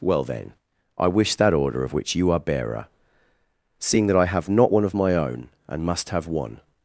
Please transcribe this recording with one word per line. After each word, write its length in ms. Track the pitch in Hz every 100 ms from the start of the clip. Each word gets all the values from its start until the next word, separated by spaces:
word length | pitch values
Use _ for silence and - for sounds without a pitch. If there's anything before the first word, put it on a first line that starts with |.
"Well, 240 | 90 80
then, 280 | 64 60 50 _ _ _ _ -
I 100 | 90
wish 280 | 98 104
that 180 | - 107
order 320 | 80 69 62
of 100 | 65
which 220 | 73 - 85
you 160 | 90
are 80 | 85
bearer, 480 | - 69 57 57 - _ _ _ _ _ _ _ _ _
seeing 300 | - 113 104
that 80 | 95
I 100 | 90
have 240 | 90 85
not 220 | 104 123
one 160 | 104
of 100 | 104
my 220 | 101 95 87
own 320 | 69 60 60 _ -
and 160 | 76
must 260 | 85 87 -
have 180 | 90 80
one." 320 | 80 60 57 _ _